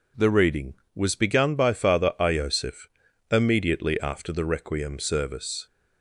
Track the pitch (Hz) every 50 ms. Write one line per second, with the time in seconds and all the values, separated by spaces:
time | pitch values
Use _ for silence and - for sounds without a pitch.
0 | _ _ _ - 107 110 107 104 92 85 73 76 69 67 69 _ _ _ _ 101
1 | 98 95 - _ 117 101 - 131 135 147 151 139 127 123 110 - - 98 90 87
2 | 87 90 - - 92 85 82 76 73 69 - - - 64 - - - _ _ _
3 | _ _ _ _ _ _ 113 113 117 117 117 110 92 85 80 - - 80 78 -
4 | - 71 71 - - - 80 85 80 80 80 76 _ - 80 76 73 73 71 69
5 | - - 82 76 71 64 62 58 - - - - - _ _ _ _ _ _ _